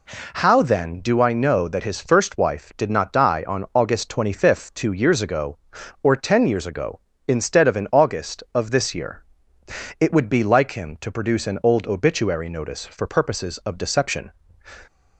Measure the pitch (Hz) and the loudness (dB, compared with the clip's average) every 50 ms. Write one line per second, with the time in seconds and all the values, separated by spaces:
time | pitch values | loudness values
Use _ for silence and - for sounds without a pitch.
0 | _ - - - - - - - - 180 220 269 202 127 110 90 85 82 85 92 | _ -18 -16 -16 -16 -12 -6 0 4 4 6 6 4 4 2 0 0 -6 -10 -6
1 | 90 117 120 120 123 120 117 117 127 147 131 95 87 85 87 92 - 107 95 - | -2 0 4 4 4 4 2 2 2 2 2 2 0 0 -4 -4 -4 -4 -8 -8
2 | - - 160 190 190 - - - 92 78 73 73 - - - - 110 104 107 107 | 0 4 4 4 4 0 0 0 0 0 0 -4 -12 -18 -6 -6 -4 0 0 0
3 | 95 - - 131 139 107 82 80 - - 98 95 98 - _ 123 117 104 113 110 | 0 2 2 4 4 4 2 0 -4 -6 -6 -6 -6 -2 _ 0 2 2 0 -4
4 | - _ - - 110 104 95 - - 170 101 - - - _ - - 110 95 90 | -4 _ -4 -4 -2 -2 -2 2 4 2 2 2 -4 -18 _ -6 -4 -4 -2 0
5 | 113 160 180 120 104 - 85 78 73 71 73 _ _ _ - - - - - _ | 2 2 2 2 -2 -4 -4 -4 -4 -6 -10 _ _ _ -20 -20 -20 -20 -18 _
6 | - 139 135 - - - 196 233 254 151 104 92 82 87 76 73 67 53 - _ | 2 2 2 2 2 0 2 2 4 2 0 -2 -4 -6 -8 -8 -8 -8 -10 _
7 | _ _ _ _ _ - 127 117 - - - 170 160 131 98 104 101 - - 139 | _ _ _ _ _ -2 -2 -2 -2 2 4 4 4 4 2 0 -4 2 4 4
8 | 156 131 104 82 76 - - - - _ _ 123 113 110 120 131 - - - 87 | 4 4 0 -8 -8 -10 -14 -16 -18 _ _ -2 -2 2 0 0 0 -2 -6 -8
9 | 69 - - - _ _ _ _ _ _ _ _ _ - - - - - - _ | -8 -10 -12 -16 _ _ _ _ _ _ _ _ _ -18 -16 -16 -14 -16 -2 _
10 | 156 156 165 156 131 104 127 120 110 101 113 131 143 135 - 110 87 76 78 - | 0 2 2 0 0 2 0 0 2 4 4 4 4 2 -4 -10 -10 -10 -12 -10
11 | - 113 - 117 104 117 117 107 - 110 98 95 - 120 117 113 98 - 101 95 | -12 -8 -8 -4 -2 -2 -2 -2 -2 -4 -6 0 2 2 2 2 0 -2 -4 0
12 | - 156 160 - 113 98 85 80 82 85 85 82 76 62 65 - - - - - | 0 0 0 0 -2 -2 -2 -4 -6 -8 -8 -8 -8 -8 -10 -12 -14 -16 -8 -8
13 | 107 - - 165 - - 107 - - 87 - - _ 107 87 87 90 - - 143 | -8 0 0 0 0 0 -4 -6 -8 -8 -10 -8 _ -10 -6 -6 -6 -2 -2 -2
14 | 143 - - - - - _ _ _ _ - _ _ - - - - _ _ _ | -2 -2 -6 -8 -8 -12 _ _ _ _ -20 _ _ -20 -20 -20 -20 _ _ _
15 | _ _ _ | _ _ _